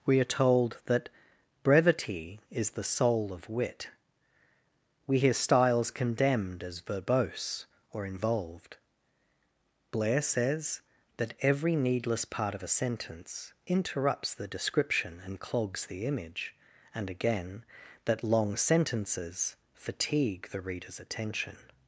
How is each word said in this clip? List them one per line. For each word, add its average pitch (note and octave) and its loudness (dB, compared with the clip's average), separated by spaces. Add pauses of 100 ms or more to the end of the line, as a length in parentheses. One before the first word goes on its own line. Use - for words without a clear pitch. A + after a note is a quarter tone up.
We C3+ 4
are - 0
told B2+ 4
that B2 0 (520)
"brevity C3+ 4
is B2 -2
the - -8
soul A2+ 0
of F2 -12
wit." A2+ -6 (1160)
We C3+ 2
hear C3 6
styles B2+ 4
condemned A#2 0
as F2 -8
verbose - -2 (240)
or G2+ -6
involved. F#2+ -4 (1120)
Blair A2+ 2
says D3 -2 (340)
that A2+ -2
every C#3+ 2
needless B2 0
part G#2 -2
of F#2+ -8
a - -4
sentence - -6 (140)
"interrupts F3 0
the G2+ -8
description F#2+ -2
and F#2+ -8
clogs G#2 -2
the F#2+ -6
image;" F#2 -6 (400)
and G2+ -4
again, F#2+ -2 (400)
that A2+ 0
"long G#2+ 2
sentences G#2+ 0 (180)
fatigue A2 -2
the G2 -4
reader's F2+ -8
attention." - -6 (300)